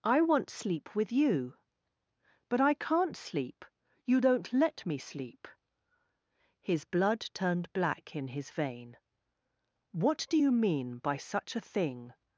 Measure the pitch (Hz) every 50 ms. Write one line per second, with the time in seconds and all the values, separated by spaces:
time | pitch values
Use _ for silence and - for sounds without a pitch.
0 | - 214 247 302 330 320 311 262 - - - - - 208 175 - _ - - 208
1 | 214 - 233 262 302 285 190 139 127 127 - _ _ _ _ _ _ _ _ _
2 | _ _ _ _ _ _ _ _ _ _ 247 240 269 285 294 _ - - 311 339
3 | 370 320 - - - - - 160 131 123 - _ - - _ _ _ _ _ _
4 | _ - 247 262 226 262 254 240 175 - 240 262 311 320 _ - - 180 151 131
5 | - - - 143 131 117 - _ - - - _ _ _ _ _ _ _ _ _
6 | _ _ _ _ _ _ _ _ _ _ _ _ _ - 180 151 - _ - 175
7 | 190 202 226 220 - - _ - 196 180 175 175 175 - _ 190 180 156 - -
8 | _ - - 151 135 127 120 143 139 - - - 151 135 123 120 120 120 123 _
9 | _ _ _ _ _ _ _ _ _ _ _ _ _ _ _ _ _ _ - 165
10 | 175 285 311 - - _ 330 311 277 277 247 233 226 202 160 139 127 123 123 120
11 | - 143 143 139 - - - 202 _ - - 233 - - - 214 175 143 127 123
12 | 120 123 - _ _ _ _